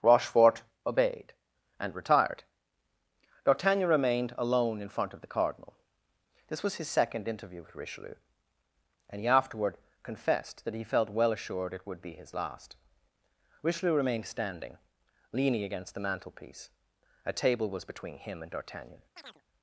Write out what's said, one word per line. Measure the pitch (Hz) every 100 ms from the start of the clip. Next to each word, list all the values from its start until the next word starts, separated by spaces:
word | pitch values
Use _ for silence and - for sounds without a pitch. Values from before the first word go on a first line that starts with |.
Rochefort | - - - 120 113 113 - _
obeyed | - 123 113 - - _ _ _ _ _
and | 98
retired. | 87 - 147 87 - _ _ _ _ _ _ _ _ _ _
D'Artagnan | - 135 196 196 180
remained | 151 131 120 123 -
alone | 120 123 120 107
in | 101
front | - 98
of | 98
the | -
cardinal; | 110 85 - - _ _ _ _ _ _ _ _
this | 160
was | 202
his | - 156
second | - 117 120 104
interview | 107 98 87
with | 82 76
Richelieu, | 71 - 50 - _ _ _ _ _ _ _ _ -
and | 104
he | 117
afterward | 131 - 110 101 - _ _
confessed | - 107 - 123 - -
that | -
he | 110 110
felt | 123 107
well | 104 117
assured | 107 - 92 90
it | 92 -
would | 90
be | 87
his | 82 82
last. | 87 82 - - - _ _ _ _ _ _ _ _
Richelieu | 156 170 185
remained | 151 131 117 104
standing, | - 104 87 60 73 _ _ _ _ _
leaning | 120 139 117
against | 98 95 92
the | -
mantelpiece; | 98 92 87 - 92 - - _ _ _ _ _ -
a |
table | - 135 120 107
was | 95
between | - - 87 73
him | 104 87
and | 82
D'Artagnan. | 78 - 92 62 - _ - 247 160 _ _